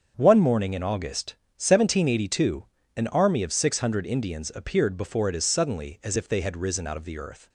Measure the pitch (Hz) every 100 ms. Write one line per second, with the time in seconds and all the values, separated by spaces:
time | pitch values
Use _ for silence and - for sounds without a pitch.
0 | _ - 151 220 156 113 98 95 92 104
1 | 76 - - - _ _ - 196 220 196
2 | 156 117 101 - 139 71 - _ _ -
3 | 113 151 202 151 87 - 151 - 120 107
4 | 87 127 104 78 78 - - 190 117 92
5 | 101 117 104 85 - - 160 90 73 85
6 | 107 113 - 104 92 85 95 92 78 78
7 | 82 76 71 - -